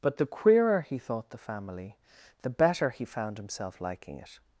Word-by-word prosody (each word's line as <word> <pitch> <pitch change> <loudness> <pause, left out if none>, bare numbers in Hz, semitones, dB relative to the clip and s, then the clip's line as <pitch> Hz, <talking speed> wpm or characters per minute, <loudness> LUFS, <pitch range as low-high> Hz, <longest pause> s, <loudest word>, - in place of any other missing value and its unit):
But 145 0 0
the 150 - +2
queerer 215 +5 +5
he 140 -3 -7
thought 115 -2 -7
the 125 - -15
family, 100 -3 -11 0.4
the 130 - -4
better 160 +4 +3
he 125 0 -8
found 105 -3 -7
himself 100 -3 -9
liking 90 -6 -9
it. - - -19
115 Hz, 185 wpm, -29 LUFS, 100-145 Hz, 0.4 s, queerer